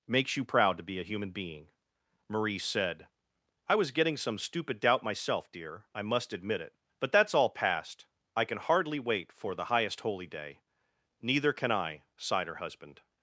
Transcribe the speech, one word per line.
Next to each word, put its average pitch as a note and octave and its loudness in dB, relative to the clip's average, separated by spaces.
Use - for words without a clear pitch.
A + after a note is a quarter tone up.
"Makes C3 2
you C#3 -2
proud G#2 4
to E2+ -12
be F#2 -4
a F2+ -4
human G2+ -4
being," E2 -10
Marie G#2+ -2
said. F2 -2
"I F#3+ 4
was F#3 2
getting D#3 2
some A2+ -2
stupid C#3 -6
doubt B2 4
myself, G#2+ -2
dear. E2+ -12
I G#2+ -6
must A#2 0
admit F#2+ -4
it. - -14
But C3+ -2
that's G#3 4
all C3+ 6
past. - -2
I A2+ 2
can A2+ -6
hardly D#3 0
wait A#2 -2
for F#2+ -6
the E2+ -4
Highest A2+ 0
Holy F#2+ -4
Day." D2 -12
"Neither C#3 2
can B2+ 0
I," E2 -2
sighed F#2 0
her E2 -8
husband. D#2 -12